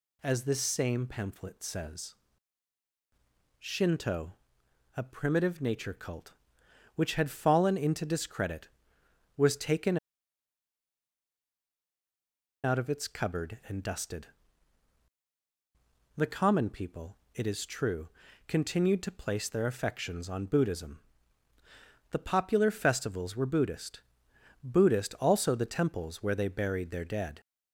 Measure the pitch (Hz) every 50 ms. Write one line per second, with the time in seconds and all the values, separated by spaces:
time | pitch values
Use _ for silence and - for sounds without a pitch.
0 | _ _ _ _ - 139 131 123 127 139 139 131 - - - - 135 123 120 120
1 | 127 127 - - 104 98 - - - 95 - _ - - - 92 82 76 82 85
2 | - - - _ _ _ _ _ _ _ _ _ _ _ _ _ _ _ _ _
3 | _ _ _ _ _ _ _ _ _ _ _ _ - - - - 196 175 165 147
4 | - 117 90 82 80 85 - _ _ _ _ _ _ _ _ _ _ _ _ -
5 | 127 - - - - 147 156 170 175 180 175 160 139 120 110 - - 101 92 -
6 | - - 85 80 - - _ _ _ _ _ _ _ _ - - - - _ -
7 | 160 - - 160 156 139 - - - 156 151 165 185 196 190 175 143 151 156 -
8 | 165 151 165 160 - - - - 101 85 82 78 - - _ _ _ _ _ _
9 | _ _ _ _ _ _ _ - 139 139 135 - - - 156 156 - - 196 165
10 | _ _ _ _ _ _ _ _ _ _ _ _ _ _ _ _ _ _ _ _
11 | _ _ _ _ _ _ _ _ _ _ _ _ _ _ _ _ _ _ _ _
12 | _ _ _ _ _ _ _ _ _ _ _ _ - 127 127 127 123 147 143 -
13 | - - _ - 120 98 87 87 82 82 - - - - 98 98 95 101 92 -
14 | - - 92 82 76 - _ _ _ _ _ _ _ _ _ _ _ _ _ _
15 | _ _ _ _ _ _ _ _ _ _ _ _ _ _ _ _ _ _ _ _
16 | _ _ _ 147 151 - - - 190 202 208 165 120 101 - - 98 87 - 87
17 | 82 92 - _ _ _ _ - 113 107 101 - - - - - 143 113 90 78
18 | 82 - _ - - - - _ _ - - 156 151 - - 175 175 185 196 185
19 | - 202 - - - - 104 104 - - - 113 113 123 127 - - 110 - -
20 | - - 87 87 85 92 92 95 98 95 - 147 135 107 87 80 82 73 71 -
21 | _ _ _ _ _ _ _ _ _ _ _ _ _ - - - - - - _
22 | _ _ - 160 - - - 185 185 - 220 208 208 220 208 - - 143 127 -
23 | - 107 92 92 90 92 98 120 131 131 160 160 135 92 82 - - - - -
24 | _ _ _ _ _ _ _ _ - - - _ - 127 123 175 196 180 117 101
25 | 98 - - - - 151 196 202 - - 127 113 117 - - - 170 165 - 90
26 | 82 80 82 - - 104 101 101 101 98 90 - 104 98 95 92 90 85 90 87
27 | 85 85 107 104 95 76 71 - _ _ _ _ _ _